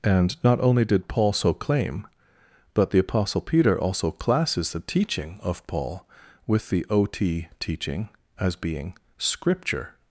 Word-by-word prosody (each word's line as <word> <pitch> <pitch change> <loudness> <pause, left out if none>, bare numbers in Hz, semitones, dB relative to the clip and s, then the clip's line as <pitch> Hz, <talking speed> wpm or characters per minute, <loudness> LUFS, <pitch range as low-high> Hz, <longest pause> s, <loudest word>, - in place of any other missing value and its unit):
And 95 -3 +3
not 125 0 +6
only 125 -2 +5
did 100 -4 +1
Paul 105 -2 +2
so - - +3
claim, - - -2 0.7
but - - +3
the 95 - +6
Apostle 100 +1 0
Peter 165 0 +4
also 90 -3 -1
classes 120 - +1
the 85 - -5
teaching 95 - -2
of 90 - -5
Paul - - -6 0.4
with 110 0 +1
the 90 -3 0
O. 105 -1 +4
T. 85 -5 -3
teaching 105 +9 -4 0.3
as 95 -3 0
being 80 -3 -6 0.2
"Scripture." - - -1
100 Hz, 150 wpm, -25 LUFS, 90-115 Hz, 0.7 s, not